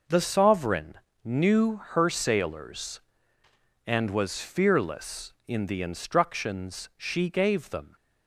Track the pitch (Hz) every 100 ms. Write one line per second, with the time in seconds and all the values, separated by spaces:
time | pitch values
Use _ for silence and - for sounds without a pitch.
0 | _ 170 - - 202 208 123 87 78 -
1 | _ _ 113 127 180 220 226 214 - -
2 | 170 - - 107 85 78 62 76 - -
3 | _ _ _ _ _ _ _ _ - 117
4 | 113 101 95 - - - 196 170 87 73
5 | - - - _ - 117 95 95 87 85
6 | - 170 170 - 113 95 92 - - _
7 | - 175 180 185 202 202 - 85 73 _
8 | _ _